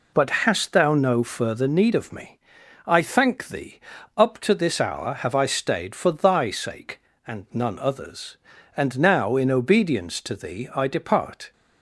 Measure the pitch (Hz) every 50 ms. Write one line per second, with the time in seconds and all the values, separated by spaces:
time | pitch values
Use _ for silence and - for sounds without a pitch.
0 | _ _ _ 156 139 135 - - - 233 196 - - - - 185 156 147 151 147
1 | 131 131 120 120 117 - - - 123 113 110 113 131 135 151 175 208 233 214 139
2 | - - - - - - - _ _ _ _ - - - - - _ - 170 170
3 | 165 - - 247 269 254 247 - - - - - - - - _ _ - - -
4 | - _ _ - 214 233 - - - - 202 170 170 170 - - 120 101 71 71
5 | 80 117 139 - - 123 123 135 139 131 - - - - 110 87 87 95 - -
6 | - 180 160 - - 190 185 170 131 104 - - - - 82 - - - - _
7 | _ _ _ _ _ - 117 104 104 _ - 117 120 117 92 - - 135 135 -
8 | 76 - - - - - - _ _ - - - - _ _ - 143 131 120 127
9 | 160 196 190 143 101 104 127 135 131 131 131 127 120 123 196 233 214 170 131 101
10 | 87 - - - _ - 143 - - - 87 98 127 - - - 135 139 - 160
11 | - - 220 180 - - - _ - - _ _ _ _ _ _